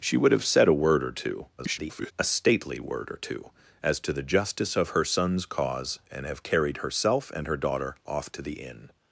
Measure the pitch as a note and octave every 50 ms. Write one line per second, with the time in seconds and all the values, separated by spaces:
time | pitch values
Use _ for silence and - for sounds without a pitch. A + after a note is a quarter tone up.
0 | - - - - - - - G#1 - - - C#2+ - F2 D#2 D2 D2+ D#2+ D#2 C#2
1 | B1+ B1 B1 - - G#1 G1+ - - _ _ - C2+ - - - D#2+ D#2 - -
2 | - - _ - - - - - - C3 A#2 G2 - - B1 B1 - - B1+ A#1
3 | - - - - - - - - - - _ _ _ - _ _ - D#2 D2+ -
4 | - - C#2+ C#2+ C#2 C2+ - G2 G#2 - - - G#2+ - - - E2+ - - E2
5 | D#2+ - - F#2+ F2+ F2+ F2+ F2+ F2 _ - - C#2 C2 B1+ C2 B1+ - - -
6 | _ _ - C2+ C2+ D2 D2 - _ - - E2 D2+ D2 C#2 - - C2+ - -
7 | - G#2+ A#2+ C#3 - - - D#2 D2+ - D#2 C#2 D2 C#2+ C2+ C2+ C#2 C2+ - _
8 | _ - C#2+ D2 C#2+ - - - C#2 D2 D2 - C2+ B1+ A#1 A1 - - _ _
9 | _ _